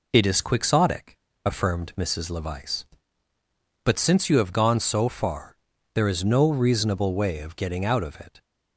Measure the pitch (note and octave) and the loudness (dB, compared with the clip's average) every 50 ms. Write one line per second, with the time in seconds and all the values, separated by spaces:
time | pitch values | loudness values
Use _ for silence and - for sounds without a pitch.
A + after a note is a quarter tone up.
0 | _ _ - A#2+ G2+ G2 F#2 - - - - - - - - D3+ F3+ E3 - - | _ _ 2 4 4 4 0 0 -2 -2 -2 -2 0 2 2 4 4 2 0 -4
1 | _ - - _ _ _ _ _ _ G2+ - - - F#2 F2 E2+ E2+ - - - | _ -16 -20 _ _ _ _ _ _ -4 -2 0 -2 -2 -2 -2 -6 -8 -6 -6
2 | F2+ - - F2 D#2+ E2+ F2 E2+ D#2+ D#2+ D2 C2+ - - - - - _ _ _ | -4 -4 -4 -6 -6 -6 -6 -6 -6 -8 -10 -10 -8 -8 -8 -8 -8 _ _ _
3 | _ _ _ _ _ _ _ _ _ _ _ _ _ _ _ _ _ - A2+ - | _ _ _ _ _ _ _ _ _ _ _ _ _ _ _ _ _ 0 0 2
4 | - - F3 F#3+ - - D#3 B2+ G#2 F#2 F2+ A2 A2 A2+ A#2 A2 - - - G#2+ | 2 2 2 2 4 4 4 4 4 2 0 2 2 2 2 0 0 -2 0 0
5 | A#2 B2 - - - F#2 D2+ C#2+ - - _ _ _ _ _ _ _ _ _ A2+ | 0 -2 -2 -4 -4 -4 -4 -6 -12 -16 _ _ _ _ _ _ _ _ _ 0
6 | G#2+ G#2 F#2 F2 F#2+ G#2 A#2 C3 D3 D#3+ D3+ C3 B2 B2 B2 G#2+ A2 A2 G2 F#2 | 0 0 0 0 0 2 4 4 4 2 2 2 2 2 2 2 0 -2 0 0
7 | G#2 F#2+ F2+ G2 G#2 G2 E2 D2+ D2+ D#2 - - G2 F#2 F2 F2+ F#2+ G#2+ B2+ A#2+ | 0 -2 0 0 -2 -2 -4 -6 -10 -12 -8 -6 -6 -4 -4 -4 -2 -2 -2 -2
8 | F2 D2 - - - - _ - _ _ _ _ _ _ _ | -2 -6 -10 -14 -20 -20 _ -20 _ _ _ _ _ _ _